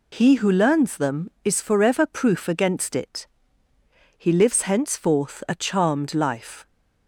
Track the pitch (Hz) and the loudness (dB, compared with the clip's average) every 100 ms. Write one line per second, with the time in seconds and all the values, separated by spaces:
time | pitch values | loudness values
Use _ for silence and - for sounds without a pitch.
0 | _ - 240 262 208 185 220 320 240 - | _ 2 4 4 2 2 4 2 0 0
1 | 139 143 180 _ 208 - - 208 214 254 | -4 -4 -10 _ -4 -4 -2 2 2 2
2 | 311 - 254 180 - 165 190 180 - 135 | -2 0 0 0 -2 -2 -2 -2 -6 -6
3 | - - - _ _ _ _ _ _ _ | -8 -16 -18 _ _ _ _ _ _ _
4 | _ _ 180 170 233 - - 202 294 - | _ _ 0 2 2 2 -2 -2 -2 -4
5 | 175 147 143 - - 170 - 196 170 143 | 0 0 -2 -10 -10 -8 -4 0 0 0
6 | 143 151 147 117 - - - _ _ _ | -4 -2 -2 -4 -12 -20 -20 _ _ _